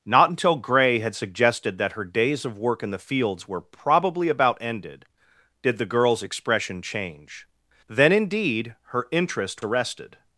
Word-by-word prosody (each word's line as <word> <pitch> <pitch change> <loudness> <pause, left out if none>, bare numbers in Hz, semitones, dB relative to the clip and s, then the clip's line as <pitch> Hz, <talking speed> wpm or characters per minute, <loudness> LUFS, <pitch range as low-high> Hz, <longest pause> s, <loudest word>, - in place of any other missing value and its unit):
Not 125 +8 +7
until 175 0 +2
Gray 130 -3 +4
had 115 0 -5
suggested 110 0 0
that 100 0 -2
her 110 - -6
days 115 +9 0
of 120 -6 -7
work 120 +2 -2
in 105 - -5
the 95 - -5
fields 100 -7 -3
were - - -7
probably 175 -2 +1
about 135 -5 +3
ended 115 -3 -9 0.6
did - - 0
the - - -3
girl's 120 -1 +2
expression 90 -2 -2
change. 85 -7 -9 0.4
Then 135 +7 +6
indeed 195 - 0
her 125 -1 -4
interest 165 - -2
arrested. - - -4
120 Hz, 155 wpm, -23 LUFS, 105-145 Hz, 0.6 s, Not